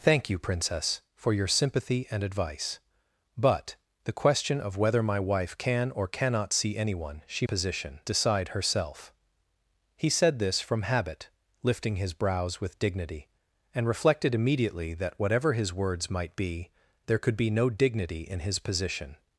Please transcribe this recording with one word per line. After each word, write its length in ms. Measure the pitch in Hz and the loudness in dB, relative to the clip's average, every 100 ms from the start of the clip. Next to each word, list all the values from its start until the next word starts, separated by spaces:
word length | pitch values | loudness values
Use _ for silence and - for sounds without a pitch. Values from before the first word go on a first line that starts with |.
"Thank 300 | - 151 - | 4 4 2
you, 80 | 92 | -2
princess, 600 | - 90 - 82 - - _ | -2 -2 -2 -2 -4 -6 _
for 180 | _ 120 | _ 0
your 140 | 104 | 2
sympathy 600 | 95 - 139 131 - 127 131 | 2 2 2 0 0 -2 -2
and 140 | 107 | -4
advice. 560 | 101 101 82 76 - - _ _ _ _ _ - | -2 -2 -4 -4 -8 -8 _ _ _ _ _ 2
But 380 | 131 85 - - _ _ | 4 4 -4 -18 _ _
the 80 | - | -8
question 460 | - 143 143 - 139 | 2 4 4 0 -2
of 180 | 101 95 | -2 2
whether 260 | 107 117 | 4 4
my 160 | 110 101 | 2 0
wife 360 | 95 98 90 - | 2 0 0 -2
can 320 | 139 120 123 | 0 0 0
or 160 | 113 95 | -2 -4
cannot 460 | - 131 113 101 | 0 0 0 0
see 220 | - 110 | 0 0
anyone 460 | 104 107 90 78 73 - | -2 -2 -2 -6 -10 -10
she 180 | - | -4
position 560 | 120 98 92 82 76 67 - | -2 0 -2 -4 -8 -12 -4
decide 440 | 104 117 101 92 | 0 2 2 0
herself." 600 | 101 - 104 78 - - _ _ _ _ _ _ _ _ _ | -2 0 0 -2 -8 -20 _ _ _ _ _ _ _ _ _
He 120 | 156 | 0
said 300 | - 170 131 | 4 4 4
this 220 | 98 - | 0 0
from 240 | - 113 | -2 -2
habit, 460 | 95 127 82 78 - _ _ _ | 2 0 0 -8 -18 _ _ _
lifting 320 | 123 117 113 98 | -2 0 -2 -2
his 180 | 95 | -4
brows 480 | 82 101 92 90 - | 0 0 0 -2 -4
with 160 | 98 - | -8 -2
dignity, 500 | 104 92 82 78 - _ _ _ _ | -2 -2 -8 -10 -14 _ _ _ _
and 140 | 123 117 | -2 0
reflected 480 | 113 160 147 143 117 | 4 2 4 2 2
immediately 580 | 120 143 113 87 82 | 2 2 0 0 -6
that 240 | 82 92 - | -4 -6 -2
whatever 360 | 101 117 156 | 0 2 2
his 200 | 117 98 | 0 -2
words 380 | 90 95 87 - | -2 -2 -2 -4
might 240 | 92 87 - | -4 -4 -4
be, 340 | 92 85 87 _ _ _ - | -4 -4 -10 _ _ _ -2
there 100 | 113 | 0
could 180 | - 110 | 2 0
be 140 | 113 | 2
no 180 | 107 127 | 2 2
dignity 640 | 104 135 110 87 82 80 | 2 2 2 -4 -6 -6
in 120 | 92 | -6
his 180 | 90 95 | -4 -4
position. 560 | - 90 92 - 69 73 _ | -4 -2 -2 -4 -10 -14 _